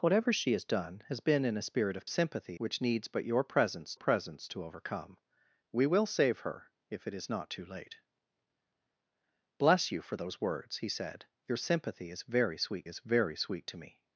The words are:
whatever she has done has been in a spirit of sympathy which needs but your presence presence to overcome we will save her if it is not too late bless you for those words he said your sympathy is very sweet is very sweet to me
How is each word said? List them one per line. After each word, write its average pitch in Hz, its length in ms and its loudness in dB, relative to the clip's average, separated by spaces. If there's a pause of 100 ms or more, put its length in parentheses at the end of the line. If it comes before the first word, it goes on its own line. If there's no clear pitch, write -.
whatever 208 320 4
she - 200 0
has 98 120 0
done 92 440 -2
has 127 100 -4
been 143 260 4
in 113 100 2
a 104 60 -2
spirit 101 340 0
of 92 120 -8
sympathy - 540 -2
which 113 240 -4
needs 120 260 0
but 104 180 -4
your 117 180 2
presence 104 520 0
presence - 540 -2
to 92 160 -8
overcome 85 540 -8 (540)
we 127 160 4
will 190 180 4
save 139 360 2
her - 300 -8 (180)
if - 180 -6
it 101 80 -4
is 92 140 -8
not 95 200 -4
too 92 160 -10
late 90 340 -12 (1600)
bless 165 340 6
you 87 100 -2
for - 140 -6
those 90 240 -6
words - 380 -4
he 110 120 -6
said 85 360 -8 (220)
your 120 100 -2
sympathy 110 540 -4
is 90 120 -12
very 113 360 0
sweet 90 280 -6
is 85 120 -12
very 110 380 2
sweet - 300 -4
to - 100 -12
me - 260 -18 (120)